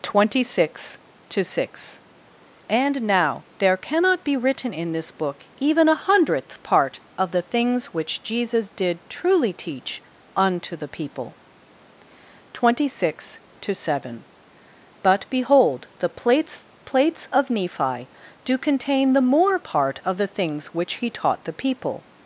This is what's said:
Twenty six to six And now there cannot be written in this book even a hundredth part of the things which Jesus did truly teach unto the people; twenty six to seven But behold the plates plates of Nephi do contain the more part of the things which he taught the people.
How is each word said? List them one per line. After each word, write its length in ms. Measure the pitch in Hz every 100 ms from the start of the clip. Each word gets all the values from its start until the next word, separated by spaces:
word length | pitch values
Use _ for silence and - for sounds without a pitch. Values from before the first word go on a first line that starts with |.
Twenty 640 | - 202 208 262 247 - 156
six 320 | - - - - - _
to 140 | -
six 560 | 180 - 120 - - - - - _ _ - _ -
And 360 | 226 277 277
now 420 | 220 190 151 131 - _
there 180 | 190 185
cannot 480 | - 320 370 359
be 100 | 294
written 380 | 277 247 269 247
in 200 | 160 170
this 180 | 160 160
book 360 | - 151 139 - -
even 300 | 285 311 311
a 140 | 311
hundredth 640 | - 403 277 147 - -
part 380 | - 170 135 - - -
of 120 | 185
the 120 | 180
things 500 | - 233 240 247 -
which 300 | 165 156 -
Jesus 460 | - 226 233 226 196
did 380 | - 180 170 -
truly 440 | - 359 370 233
teach 480 | - - 135 - - - _ -
unto 400 | - 190 175 -
the 120 | 160 139
people; 500 | - 147 - 120 - _ _ _ _ - _ - - - - _
twenty 580 | - 233 240 285 - 170
six 300 | - - - _ -
to 140 | -
seven 500 | 190 - 143 127 117 - _ _ _ - - - _
But 240 | 190 196 -
behold 580 | 254 247 277 180 127 - _
the 100 | 175
plates 580 | - 240 277 311 - - _
plates 460 | - 262 302 - -
of 200 | 277 277
Nephi 580 | 226 175 - 135 123 127 - - -
do 140 | - 262
contain 560 | 311 277 - 269 269
the 80 | 262
more 380 | 254 285 392 370
part 420 | - 156 135 139
of 140 | 185 185
the 100 | 196
things 460 | - 170 147 -
which 220 | 165 175
he 160 | - 240
taught 340 | - 151 -
the 80 | -
people. 520 | 160 269 254 147 110 - _